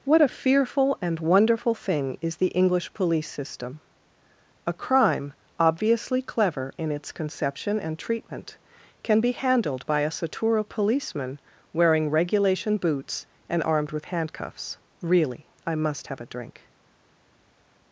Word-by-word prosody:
What 315 Hz, +4 st, +6 dB
a 300 Hz, -, +8 dB
fearful 270 Hz, +1 st, +2 dB
and 170 Hz, -3 st, -2 dB
wonderful 220 Hz, +7 st, +4 dB
thing 145 Hz, -, -2 dB
is 165 Hz, -1 st, -3 dB
the 185 Hz, -, +3 dB
English 180 Hz, 0 st, +2 dB
police 165 Hz, -5 st, 0 dB
system. 135 Hz, 0 st, -8 dB, 0.8 s
A -, -, -1 dB
crime, 225 Hz, -, +2 dB, 0.3 s
obviously 220 Hz, +10 st, +2 dB
clever 165 Hz, -, -1 dB
in 160 Hz, -3 st, -3 dB
its 145 Hz, -1 st, -5 dB
conception 155 Hz, +6 st, -3 dB
and 160 Hz, -5 st, -5 dB
treatment, 230 Hz, -1 st, -6 dB, 0.5 s
can 220 Hz, -1 st, +4 dB
be 245 Hz, +2 st, +2 dB
handled 235 Hz, -, 0 dB
by 150 Hz, -1 st, +2 dB
a 150 Hz, -, +1 dB
satura 215 Hz, +7 st, -1 dB
policeman 200 Hz, -, -1 dB, 0.4 s
wearing 160 Hz, -2 st, +4 dB
regulation 190 Hz, +5 st, +2 dB
boots 155 Hz, -7 st, -2 dB, 0.2 s
and 170 Hz, -1 st, +1 dB
armed 155 Hz, -1 st, +1 dB
with 150 Hz, 0 st, -5 dB
handcuffs. 165 Hz, -3 st, -5 dB, 0.2 s
Really, 165 Hz, -8 st, +1 dB, 0.2 s
I 165 Hz, -, 0 dB
must 155 Hz, -2 st, -2 dB
have 135 Hz, -3 st, -7 dB
a -, -, -10 dB
drink." 120 Hz, 0 st, -11 dB
170 Hz, 135 wpm, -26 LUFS, 150-220 Hz, 0.8 s, a